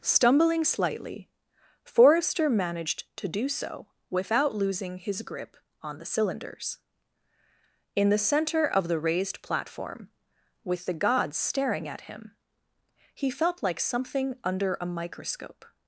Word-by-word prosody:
Stumbling 325 Hz, +7 st, +5 dB
slightly, 310 Hz, -, -1 dB, 0.5 s
Forrester 335 Hz, -7 st, +6 dB
managed 170 Hz, -, -1 dB
to -, -, -4 dB
do 205 Hz, +9 st, -2 dB
so 280 Hz, -, -5 dB, 0.2 s
without 220 Hz, +9 st, +1 dB
losing 195 Hz, -2 st, -2 dB
his 195 Hz, +3 st, -4 dB
grip -, -, -10 dB, 0.3 s
on -, -, -8 dB
the -, -, -14 dB
cylinders. -, -, -3 dB, 1.2 s
In 200 Hz, 0 st, +4 dB
the 205 Hz, -, +4 dB
center 305 Hz, +9 st, +2 dB
of 195 Hz, -, +1 dB
the 170 Hz, -2 st, 0 dB
raised 170 Hz, +4 st, -1 dB
platform, -, -, -6 dB, 0.5 s
with 180 Hz, -3 st, -3 dB
the 180 Hz, -, -1 dB
Gods 165 Hz, -, +1 dB
staring 275 Hz, -1 st, 0 dB
at -, -, -8 dB
him, -, -, -14 dB, 0.8 s
he 275 Hz, -, -2 dB
felt 340 Hz, +7 st, -1 dB
like 180 Hz, -5 st, -1 dB
something 260 Hz, +1 st, -1 dB
under 185 Hz, +1 st, -1 dB
a 175 Hz, -, -5 dB
microscope. 175 Hz, 0 st, -7 dB
205 Hz, 130 wpm, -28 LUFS, 180-280 Hz, 1.2 s, Forrester